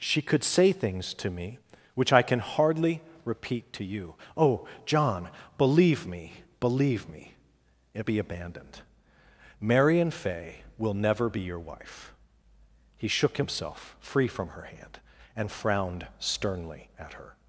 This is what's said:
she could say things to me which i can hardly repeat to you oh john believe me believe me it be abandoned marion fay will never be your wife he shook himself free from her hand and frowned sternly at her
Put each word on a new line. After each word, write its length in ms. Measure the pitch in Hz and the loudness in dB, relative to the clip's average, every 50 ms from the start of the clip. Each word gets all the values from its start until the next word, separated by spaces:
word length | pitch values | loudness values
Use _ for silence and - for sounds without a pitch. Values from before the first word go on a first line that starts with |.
| - | -4
she 200 | - - 151 - | 0 -2 -2 2
could 200 | - - 143 - | 2 2 2 2
say 280 | - - - 180 196 | 2 4 6 6 6
things 420 | 185 190 - 101 92 92 90 - - | 4 2 -2 -2 -2 -4 -6 -8 -10
to 160 | - - 101 | -6 -6 -6
me 300 | 90 87 87 98 123 - _ _ - _ _ _ _ | -6 -6 -8 -10 -10 -14 _ _ -20 _ _ _ _
which 180 | 123 127 - | 0 4 8
i 120 | 135 127 123 | 8 6 8
can 160 | - 131 120 | 6 0 0
hardly 640 | 107 - - - 151 156 160 160 165 165 165 160 - - - - - | 0 -2 2 2 4 4 4 2 0 0 -2 -2 -8 -18 -20 -12 -6
repeat 480 | 120 113 - - - 127 117 - _ - | -6 -6 -6 -4 -6 -6 -6 -6 _ -10
to 100 | - 104 | -10 -8
you 320 | 92 101 104 92 82 - _ - - - | -6 -6 -8 -8 -12 -14 _ -20 -12 2
oh 300 | - 160 139 120 98 - - - - - | 4 4 4 4 0 -4 -14 -20 -14 -4
john 460 | - 151 156 151 127 98 90 87 90 - - - - _ - | 0 2 2 2 2 0 -4 -8 -12 -16 -20 -20 -20 _ 2
believe 480 | 139 131 143 170 180 170 147 - - | 2 6 6 6 6 6 4 2 -2
me 260 | 95 87 87 82 82 - - - _ _ _ | -12 -12 -12 -14 -16 -20 -20 -20 _ _ _
believe 480 | - 120 123 131 139 143 120 98 - | 0 0 2 2 2 2 2 -2 -4
me 280 | - - - - - - _ _ _ _ _ _ _ _ _ _ _ _ | -10 -18 -18 -20 -20 -20 _ _ _ _ _ _ _ _ _ _ _ _
it 160 | 107 110 | -6 -2
be 140 | - 110 104 | 0 0 0
abandoned 640 | 101 - 87 87 87 87 - - - - - - - _ _ _ _ _ _ _ _ - _ _ - - - _ | -2 -4 -8 -10 -10 -12 -14 -14 -18 -18 -20 -20 -20 _ _ _ _ _ _ _ _ -20 _ _ -20 -20 -14 _
marion 520 | 107 110 120 131 139 151 165 175 170 165 | 2 4 6 6 6 6 6 4 2 0
fay 500 | - - - 101 90 85 82 82 - - - - - - | -2 -4 -4 -4 -4 -4 -10 -12 -16 -18 -20 -20 -8 -4
will 160 | 110 110 101 | -2 -2 0
never 340 | 101 104 107 107 - 120 | 2 2 2 2 2 0
be 140 | 113 101 104 | -2 -2 -4
your 180 | 92 90 87 87 | -6 -6 -8 -10
wife 540 | 82 78 69 - - - - - - - - _ - _ _ _ _ _ _ _ - _ _ _ _ _ _ _ | -10 -12 -14 -16 -16 -18 -18 -18 -20 -20 -20 _ -20 _ _ _ _ _ _ _ -20 _ _ _ _ _ _ _
he 100 | - 107 | -6 -4
shook 300 | - - - 139 - - | 0 0 0 0 0 -2
himself 580 | - 92 - - - 76 73 - - - - _ | -4 -4 -4 -8 -8 -8 -10 -12 -20 -20 -20 _
free 260 | - - - 139 131 | -20 0 2 2 2
from 220 | 117 - - 92 82 | 2 -2 -6 -8 -8
her 200 | - 85 - - | -8 -14 -16 -16
hand 300 | - - - - - - _ - _ - - _ _ | -16 -18 -20 -20 -20 -20 _ -20 _ -20 -20 _ _
and 160 | 113 107 107 | -6 -6 -6
frowned 580 | - - - 110 101 101 95 90 90 87 87 - - - | -6 -2 0 0 2 2 0 -2 -6 -8 -12 -14 -14 -8
sternly 680 | - - - - - 101 95 90 82 82 78 76 - _ _ - | -6 -6 -4 -2 -2 -4 -4 -4 -8 -10 -12 -14 -18 _ _ -18
at 140 | 85 76 | -18 -16
her 220 | - - 65 - - _ _ | -16 -18 -18 -20 -20 _ _